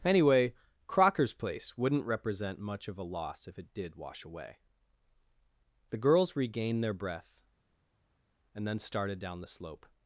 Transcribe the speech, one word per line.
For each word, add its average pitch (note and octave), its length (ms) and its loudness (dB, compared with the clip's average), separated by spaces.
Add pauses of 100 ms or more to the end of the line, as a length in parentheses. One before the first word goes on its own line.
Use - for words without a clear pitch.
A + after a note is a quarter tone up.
Anyway, C#3+ 500 6 (340)
Crocker's F#3 460 4
place - 440 -8
wouldn't C3+ 280 2
represent G#2 540 -4
much G#2 280 -8
of F#2+ 100 -10
a F#2+ 60 -8
loss E2 440 -8
if - 120 -14
it F2 160 -16
did F2 200 -8
wash C#2+ 300 -12
away." E2 320 -12 (1300)
The A2+ 60 -6
girls D#3 380 4
regained A2+ 480 0
their A2 100 0
breath, F2+ 480 -8 (1120)
and G#2 120 -6
then G#2+ 120 -2
started G2+ 420 -4
down F2+ 220 -8
the F2 80 -12
slope. - 380 -14 (180)